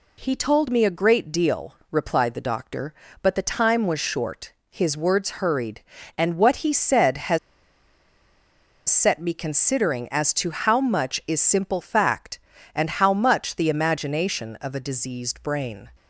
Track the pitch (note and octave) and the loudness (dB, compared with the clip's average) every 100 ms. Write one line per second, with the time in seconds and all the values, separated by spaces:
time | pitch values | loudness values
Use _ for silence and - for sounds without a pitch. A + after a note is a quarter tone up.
0 | _ - - C4 - D4+ D4 A#3+ G#3+ F3 | _ -10 -6 -4 2 2 4 2 2 4
1 | G3+ A#3 D#3 D#3+ E3 F#2+ - _ _ D3+ | 4 4 2 0 2 0 -6 _ _ -2
2 | - C#3+ A#2+ B2 B2 A#2 - C3 C#3+ _ | 0 0 2 -2 -4 -4 -6 -8 -8 _
3 | - - F#3+ F#3+ - - A3+ A#3 G3+ D#3 | -20 -2 0 0 -6 0 2 2 0 -2
4 | - C3+ A2 - - _ _ - E3+ C#3+ | -2 -4 -4 -6 -18 _ _ -2 0 2
5 | E3+ G3 G3 - F#3 C#3+ A2+ G#2+ _ - | 2 2 0 -4 0 0 -2 -8 _ -20
6 | - - E3+ E3 A3 - D#4 C#4+ - B3+ | -14 -2 -2 4 4 4 -2 -2 2 4
7 | C#3+ C3+ - E3 _ _ _ _ _ _ | 4 2 -2 -2 _ _ _ _ _ _
8 | _ _ _ _ _ _ _ _ - - | _ _ _ _ _ _ _ _ -4 2
9 | G#3 D3+ F3 D#3+ E3 D3 - B3+ F#3+ B2 | 2 0 -4 -4 -4 -4 -2 0 0 -2
10 | A#2+ D3 D3+ - - - - A#3+ C4+ F#3 | -4 -2 -2 -2 -4 -2 0 2 2 0
11 | C3 - - D#3+ - G3 G3 F#3 - A3 | -2 -6 -4 -2 2 2 0 -6 0 0
12 | E3 A2+ - - _ - - - D#3 - | 2 0 -8 -18 _ -20 -10 -4 -4 2
13 | G3 G3 B3 - - - D#3+ D3+ D#3+ D#3 | 2 4 2 2 0 -2 0 2 0 0
14 | C#3+ D3+ F#3+ - A2 G#2+ C#3 C3+ B2+ B2+ | -2 -2 -2 -4 -8 -8 -8 -6 -6 -6
15 | C3 B2 A#2+ - D3 D3 B2+ G2+ A#2 - | -6 -6 -8 -6 -4 -4 -4 -8 -16 -20